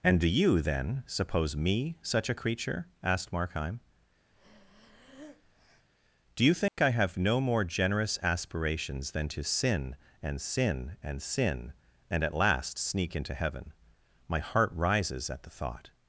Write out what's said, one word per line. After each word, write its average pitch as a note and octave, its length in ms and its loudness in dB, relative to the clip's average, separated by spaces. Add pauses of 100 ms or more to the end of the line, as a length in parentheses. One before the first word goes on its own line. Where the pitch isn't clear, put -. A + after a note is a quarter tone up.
"And F2+ 160 8
do E2+ 80 6
you, A2+ 340 6
then, D2+ 440 0
suppose D#2+ 500 0
me G#2 460 0
such - 260 -2
a A#2+ 80 -2
creature?" C3 520 -4 (160)
asked F#2 280 0
Markheim. F2 500 -4 (2500)
"Do - 80 4
you D3 100 8
think - 280 -2
I C#3+ 80 4
have A2+ 280 0
no G2+ 220 2
more A#2+ 240 2
generous G2 600 0
aspirations D#2 880 -2
than D2+ 180 -2
to - 140 -6
sin C#2+ 520 -2 (260)
and C#2+ 200 -4
sin D#2 600 -2
and C#2+ 180 -6
sin C2 520 -2 (360)
and D#2+ 140 0
at D#2 100 0
last D#2 460 0
sneak F#2 380 -4
into D2 180 -4
heaven? D2 400 -4 (560)
My D#2+ 100 0
heart A2 340 0
rises E2+ 560 0
at B1+ 140 -8
the - 60 -18
thought. - 420 -8 (180)